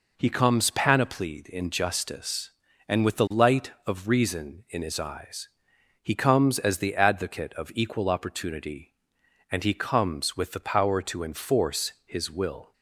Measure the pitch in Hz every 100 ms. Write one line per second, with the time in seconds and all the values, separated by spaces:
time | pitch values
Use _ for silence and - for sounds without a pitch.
0 | _ _ 123 - 123 117 - - 139 135
1 | 120 - 87 73 - 90 90 - 90 -
2 | - 69 - - - _ _ _ - 104
3 | 110 - 107 110 117 131 - - - 92
4 | 98 123 110 87 73 76 _ 85 80 -
5 | 76 73 - - - _ _ _ _ _
6 | - 101 139 135 139 127 104 92 98 98
7 | 101 98 92 - 78 - 80 - 113 113
8 | 95 90 - - 87 78 76 71 - _
9 | _ _ _ _ _ 92 101 98 - 127
10 | 95 76 - - 90 - - 104 101 95
11 | - 90 80 78 - 131 80 - - _
12 | _ - - 80 92 65 - _